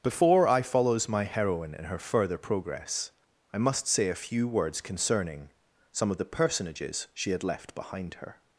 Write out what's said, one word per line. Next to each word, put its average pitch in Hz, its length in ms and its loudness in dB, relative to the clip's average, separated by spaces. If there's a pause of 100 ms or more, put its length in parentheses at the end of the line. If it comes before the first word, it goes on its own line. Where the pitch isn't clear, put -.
Before 170 440 6
I 127 160 4
follows 123 440 2
my 104 180 0
heroine 87 500 0
in 80 100 -8
her 82 140 -6
further 95 400 2
progress, 85 720 -4 (400)
I 98 60 -4
must 131 280 0
say 104 220 2
a 87 80 -2
few 120 320 -2
words 87 320 0
concerning 85 720 -2 (420)
some 104 180 0
of 95 60 0
the 92 80 -4
personages - 920 -4
she - 180 -4
had 90 120 -2
left - 300 -4
behind 92 420 -8
her. - 260 -14 (160)